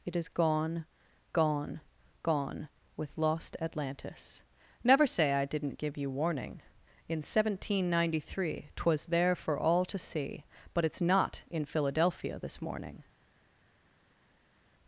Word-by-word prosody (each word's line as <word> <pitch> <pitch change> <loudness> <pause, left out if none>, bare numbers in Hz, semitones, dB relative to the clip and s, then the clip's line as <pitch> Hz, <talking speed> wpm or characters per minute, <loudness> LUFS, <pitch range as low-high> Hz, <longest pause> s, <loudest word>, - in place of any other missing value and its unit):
It 175 - -6
is 170 -1 0
gone, 160 0 +1 0.5
gone, 155 -1 +1 0.4
gone 150 -1 -1 0.3
with 155 - -4
lost 155 +1 +1
Atlantis 150 -4 -5 0.4
(Never 265 +5 +8
say 160 - +4
I 140 0 +2
didn't 145 -1 -4
give 150 -1 -4
you 140 -1 -3
warning). 145 +1 -2 0.5
In 160 -1 -2
Seventeen 205 0 +2
Ninety 170 -2 +2
three 160 -2 -4
'twas 160 -1 +1
there 175 +2 +4
for 155 -4 -2
all 175 +3 +4
to 195 +1 -4
see, 150 -3 -3 0.3
But 170 -1 +2
it's 160 - -2
not 185 +3 +3
in 160 -3 -2
Philadelphia 155 +3 0
this - - -4
morning. - - -8
160 Hz, 130 wpm, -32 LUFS, 150-175 Hz, 0.5 s, Never